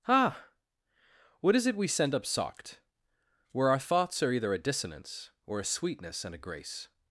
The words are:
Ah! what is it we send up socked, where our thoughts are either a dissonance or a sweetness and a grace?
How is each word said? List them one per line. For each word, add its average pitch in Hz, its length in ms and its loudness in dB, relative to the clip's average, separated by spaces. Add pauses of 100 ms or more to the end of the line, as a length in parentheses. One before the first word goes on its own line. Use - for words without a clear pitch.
Ah! 254 400 2 (920)
what 196 140 6
is 247 120 4
it 247 80 2
we 202 120 0
send 143 280 2
up - 100 -2
socked, - 540 -4 (720)
where 131 180 4
our 135 100 4
thoughts 175 440 0
are 127 80 2
either 110 220 2
a 92 60 0
dissonance - 720 -6 (160)
or 104 140 -4
a 98 60 -6
sweetness 104 600 -4
and 87 80 -8
a - 60 -12
grace? - 480 -12 (220)